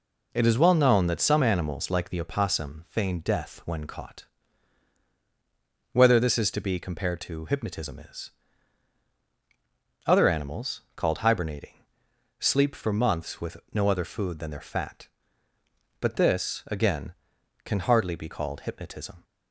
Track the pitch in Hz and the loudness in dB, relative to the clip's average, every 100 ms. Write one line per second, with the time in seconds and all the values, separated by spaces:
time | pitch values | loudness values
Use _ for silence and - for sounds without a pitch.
0 | _ _ _ 120 117 113 175 170 139 104 | _ _ _ 2 2 6 4 6 6 6
1 | 87 82 - 151 123 92 76 71 - 90 | 4 0 2 4 4 2 0 -4 -2 -2
2 | 90 87 82 - 98 - 71 78 - - | -2 -6 -4 -2 -2 -2 -6 -10 -8 -4
3 | 98 87 95 98 - - - 80 76 - | -2 -2 -2 -2 -4 -12 -8 -6 -6 -10
4 | 82 - - _ _ _ _ _ _ _ | -14 -18 -20 _ _ _ _ _ _ _
5 | _ _ _ _ _ _ _ _ _ 123 | _ _ _ _ _ _ _ _ _ 6
6 | 127 120 123 - 107 - 101 92 - 85 | 8 8 4 0 -2 -2 -2 -4 -4 -4
7 | 92 87 - 80 78 139 101 95 78 65 | -4 -4 -8 -8 -4 -4 -4 -8 -10 -12
8 | - - - _ _ _ _ _ _ _ | -14 -16 -18 _ _ _ _ _ _ _
9 | _ _ _ _ _ _ _ _ _ _ | _ _ _ _ _ _ _ _ _ _
10 | - 185 127 78 71 80 135 - _ - | 2 4 4 2 -4 -8 -8 -12 _ -2
11 | 85 80 113 101 80 73 - _ _ _ | 0 2 2 2 -2 -6 -12 _ _ _
12 | _ _ _ _ - 139 143 - 110 104 | _ _ _ _ -2 2 0 0 -2 2
13 | 120 85 - - 82 - _ 107 101 92 | 2 0 -4 -8 -8 -8 _ 0 2 2
14 | 85 - 95 80 78 73 - 92 78 - | -2 -4 -4 -4 -8 -8 -6 -6 -6 -12
15 | - _ _ _ _ _ _ _ _ _ | -20 _ _ _ _ _ _ _ _ _
16 | 117 - 139 92 - - - 101 104 76 | -4 2 2 2 -2 -10 -8 0 0 0
17 | 78 - _ _ _ _ - 101 87 117 | -6 -14 _ _ _ _ -4 -2 4 2
18 | 92 85 78 - 73 71 - - 85 82 | 2 -6 -8 -6 -6 -4 -8 -8 -12 -10
19 | - 82 _ _ _ | -12 -16 _ _ _